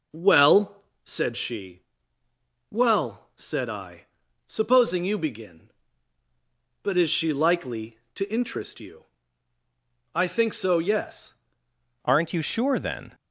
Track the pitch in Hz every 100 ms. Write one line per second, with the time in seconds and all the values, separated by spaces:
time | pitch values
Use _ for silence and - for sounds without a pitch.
0 | _ 160 185 156 143 190 202 - _ _
1 | - - 131 113 - 113 95 85 _ _
2 | _ _ _ _ _ _ _ 208 247 202
3 | 127 101 _ - - 147 120 104 92 90
4 | _ _ _ _ _ - - 247 214 175
5 | 180 208 151 110 104 80 104 _ _ _
6 | _ _ _ _ _ _ _ _ 202 180
7 | 165 - 160 139 160 175 131 113 110 _
8 | _ - 196 226 240 117 - - 101 80
9 | _ _ _ _ _ _ _ _ _ _
10 | _ 160 180 220 233 - 190 175 170 208
11 | - - - _ _ _ _ _ _ _
12 | - 143 160 170 - - 262 247 98 60
13 | 50 - _